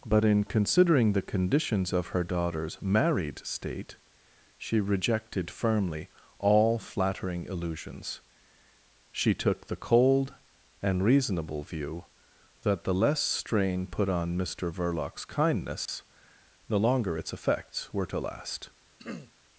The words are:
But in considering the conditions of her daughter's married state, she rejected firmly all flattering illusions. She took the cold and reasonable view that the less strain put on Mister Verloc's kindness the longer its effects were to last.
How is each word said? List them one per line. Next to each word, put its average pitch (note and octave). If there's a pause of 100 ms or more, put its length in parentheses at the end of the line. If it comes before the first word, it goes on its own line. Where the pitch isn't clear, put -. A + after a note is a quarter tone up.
But G#2+
in G#2
considering A#2
the F#2+
conditions F#2+
of F2+
her F2
daughter's F2
married G#2
state, - (600)
she -
rejected G2+
firmly F#2+ (300)
all G#2+
flattering F#2
illusions. E2+ (880)
She -
took -
the G2
cold C3 (460)
and F#2+
reasonable F#2
view D#2 (580)
that G2+
the F#2+
less A#2
strain F#2+
put G2
on F2
Mister F2+
Verloc's E2+
kindness - (640)
the G#2+
longer G#2+
its -
effects -
were G2
to F2
last. - (880)